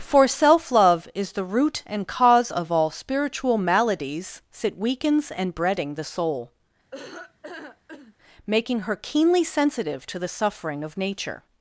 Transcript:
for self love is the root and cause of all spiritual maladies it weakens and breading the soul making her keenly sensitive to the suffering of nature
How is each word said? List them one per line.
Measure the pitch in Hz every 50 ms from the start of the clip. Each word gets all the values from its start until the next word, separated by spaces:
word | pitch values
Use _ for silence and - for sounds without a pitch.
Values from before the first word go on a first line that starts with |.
for | - - - 277 269
self | 254 - - 311 294 320 320 - -
love | 247 226 196 180 175 165 - - _
is | 196 202 185 -
the | 202 190
root | 180 196 240 285 302 - - -
and | - 214 208 190
cause | - - - 247 240 240 240 240 -
of | - 175 170 156
all | 170 165 156 156
spiritual | - - - - 262 277 294 277 - - - 254 233
maladies | 214 185 175 175 202 233 233 196 160 147 135 147 165 185 - - - _ _ - -
it | - 202 -
weakens | 165 202 240 262 254 - 302 302 302 294 -
and | - - 190 185 170
breading | - 170 185 202 185 147 143 147
the | 151 151
soul | - - - 170 165 147 127 117 - _ _ _ _ _ _ _ _ - 285 285 - - 320 349 - _ _ - 302 349 330 311 269 220 _ _ _ 320 277 269 220 _ _ _ _ _ - _
making | - 208 220 226 - 247 226 180 226
her | 208
keenly | - - - - 302 320 339 349 359 320
sensitive | - - 302 285 294 - - 202 156 143 135 -
to | - - 180
the | 175 170
suffering | - - 220 208 - - - 160 143 143 151
of | 156 -
nature | 190 190 196 196 - - - 80 - _ _ _ _